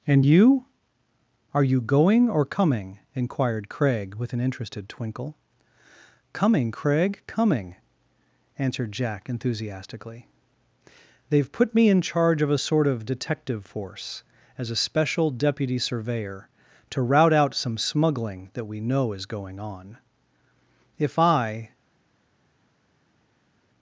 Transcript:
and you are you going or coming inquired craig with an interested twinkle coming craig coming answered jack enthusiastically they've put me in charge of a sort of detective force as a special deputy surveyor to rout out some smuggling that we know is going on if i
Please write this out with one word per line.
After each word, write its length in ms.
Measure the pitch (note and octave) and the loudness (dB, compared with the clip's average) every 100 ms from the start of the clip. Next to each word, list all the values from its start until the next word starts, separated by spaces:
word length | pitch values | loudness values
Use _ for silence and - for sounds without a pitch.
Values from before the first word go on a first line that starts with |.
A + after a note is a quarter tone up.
| - | 4
and 180 | C#3 | 4
you 400 | C3+ E3 A#3 C4+ - _ _ _ _ _ _ _ _ | 6 6 6 4 -2 _ _ _ _ _ _ _ _
are 100 | D3 | 0
you 180 | C#3 C3 | 2 2
going 480 | A#2 C#3 E3+ A3+ A#3+ | 2 4 6 4 4
or 160 | D#3+ C#3 | 2 -2
coming 540 | - F3+ A#2 F#2+ G2 _ | 0 2 0 -4 -14 _
inquired 540 | C3 A#2+ - B2+ A2 G2+ | -6 -6 -2 -2 -2 -8
craig 460 | - C#3+ A#2 G2 | -2 0 0 -6
with 180 | G2+ A#2+ | -8 -6
an 80 | A#2+ | -2
interested 480 | B2+ - A2+ G#2+ G2+ | -2 -4 -10 -10 -14
twinkle 480 | - A2+ A2 C#3 - _ _ _ _ _ - - _ _ | -10 -10 -8 -10 -12 _ _ _ _ _ -20 -20 _ _
coming 400 | - G#3 G3 A#2 | 0 2 2 0
craig 500 | - D3 D3 G3 G3 - | -2 0 2 0 -4 -8
coming 500 | - A3 B2+ F2+ - _ _ _ _ _ _ _ - | 0 2 0 -4 -16 _ _ _ _ _ _ _ -4
answered 360 | C3+ - A2+ | -4 -2 -6
jack 340 | G#2 A#2+ G2+ - | -4 -6 -6 -8
enthusiastically 1000 | A#2+ B2+ A2 G#2+ F#2+ - A2 A#2 A#2 - _ _ _ _ _ _ _ _ _ _ | -4 -4 -4 -8 -10 -14 -16 -16 -18 -20 _ _ _ _ _ _ _ _ _ _
they've 240 | D3 C3+ | 0 0
put 220 | - - | 0 2
me 160 | A3+ A3 | 4 6
in 100 | F#3+ | 4
charge 420 | - E3+ E3 D#3 | 2 0 2 2
of 80 | D3 | 2
a 80 | C#3+ | 0
sort 300 | - D#3 C#3+ | 2 2 2
of 200 | B2 A2 | 0 -4
detective 600 | B2+ - D#3 - A2 F#2+ | -6 -4 -6 -4 -8 -8
force 560 | A2 F#2+ F#2+ - - _ _ _ - | -10 -10 -12 -14 -14 _ _ _ -10
as 140 | A#2 | -6
a 60 | A2+ | -4
special 560 | - D#3 D3+ - D#3+ | -2 0 0 0 -2
deputy 480 | B2 D3 C#3 C3 B2 | 0 -2 0 -2 -2
surveyor 680 | - A#2+ A2 A#2 G2+ G2 - _ _ _ _ | -4 -4 -4 -6 -6 -10 -18 _ _ _ _
to 100 | - | -4
rout 320 | B2 C#3+ E3 | 2 6 6
out 220 | D#3 C#3+ - | 6 2 0
some 220 | B2 A2+ | -6 -4
smuggling 720 | - D3+ D#3+ C3 A2+ F#2+ F#2+ | -2 0 0 0 -6 -8 -12
that 120 | C3 G#2+ | -10 -8
we 140 | G#2+ | -6
know 340 | A2 C3+ B2 | -2 0 0
is 120 | G2 F2+ | -4 -8
going 320 | G#2+ F#2+ F#2+ | -10 -10 -10
on 400 | G#2+ F#2+ F#2+ A#2 _ _ _ _ _ _ _ _ _ - | -10 -12 -16 -20 _ _ _ _ _ _ _ _ _ -4
if 180 | D3 - | -2 2
i 520 | E3+ D3+ A2+ A2 A2 _ _ _ _ _ _ _ _ _ _ _ _ _ _ _ _ _ _ _ _ _ | 2 2 0 -6 -12 _ _ _ _ _ _ _ _ _ _ _ _ _ _ _ _ _ _ _ _ _